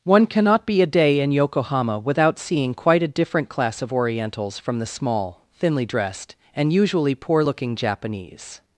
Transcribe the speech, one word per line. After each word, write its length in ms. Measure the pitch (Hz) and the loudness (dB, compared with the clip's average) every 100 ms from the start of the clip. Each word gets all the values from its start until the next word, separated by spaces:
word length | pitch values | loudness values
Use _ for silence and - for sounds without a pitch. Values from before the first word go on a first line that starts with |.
One 220 | 175 202 | 6 6
cannot 400 | 226 214 208 220 | 6 4 4 2
be 160 | - 196 | 2 2
a 60 | 175 | 4
day 320 | 170 147 143 | 4 4 4
in 120 | 139 | 2
Yokohama 680 | 143 143 151 120 135 120 107 | 2 2 0 -2 -2 0 -2
without 400 | 113 143 160 156 | -2 2 2 0
seeing 340 | - 160 131 | -4 -2 -2
quite 300 | 120 165 170 | 0 2 2
a 40 | 165 | 0
different 420 | 143 165 165 131 | -2 -2 -2 -4
class 340 | - 120 - | -4 -4 -4
of 100 | 120 | -4
orientals 640 | 127 120 113 110 110 101 - | -2 0 -2 -6 -6 -8 -6
from 220 | - 120 | -6 -6
the 80 | 110 | -6
small, 580 | - 135 110 95 90 _ | -6 -4 -2 -4 -12 _
thinly 300 | _ 175 147 | _ -2 0
dressed, 500 | 113 123 98 95 - - _ | -2 -2 -4 -8 -18 -20 _
and 180 | - 151 | -4 0
usually 400 | 180 202 180 143 | 2 2 2 0
poor 300 | 131 - 160 | -2 0 2
looking 340 | 151 - 123 | 2 -2 -6
Japanese. 840 | 113 113 101 113 101 87 - - - _ | -2 -4 -4 -8 -10 -12 -18 -20 -20 _